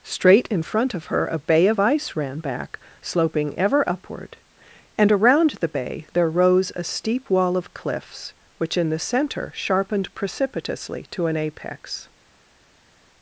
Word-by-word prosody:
Straight 190 +6 +5
in 190 -8 -1
front 230 +8 -1
of 170 -3 -6
her - - -1
a 165 - -2
bay 160 +4 +4
of 220 0 +1
ice 260 - +1
ran 145 -1 -4
back, 135 -6 -7 0.2
sloping 155 -3 -1
ever 275 +10 +2
upward, 180 +1 -8 0.6
and 210 0 +5
around 260 +10 +5
the 165 - 0
bay 155 +2 -6
there 170 -2 +3
rose 180 +2 +3
a 175 - -5
steep 240 +8 -3
wall 185 -1 +3
of 180 - -7
cliffs - - -7 0.2
which 165 +2 -2
in 165 -2 +1
the 160 0 -2
center 260 - -2
sharpened 195 0 -1
precipitously 260 +8 -5
to 175 -3 -3
an 160 -1 -1
apex. 155 -1 -7
185 Hz, 155 wpm, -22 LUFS, 160-215 Hz, 0.6 s, Straight